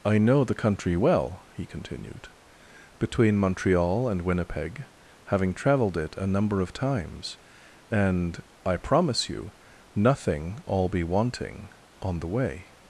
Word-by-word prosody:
I 105 +1 +4
know 125 +7 +6
the 110 -4 -1
country 100 -5 0
well," 85 - +2
he - - -9
continued, - - -12 0.7
"between 105 -3 +3
Montreal 95 +4 +2
and 95 -6 -2
Winnipeg, 90 -1 -4 0.4
having 95 -2 0
travelled 120 -11 +2
it 75 -1 -5
a 95 0 -3
number 100 0 +1
of 90 0 -3
times, 135 0 -4 0.5
and, 95 -5 0 0.2
I - - 0
promise - - +2
you, - - -9 0.4
nothing 105 - +1
all 95 -2 0
be 90 -3 -1
wanting 100 +9 -2 0.3
on 90 -3 -4
the 85 - -7
way." - - -4
95 Hz, 135 wpm, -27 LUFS, 90-105 Hz, 0.7 s, know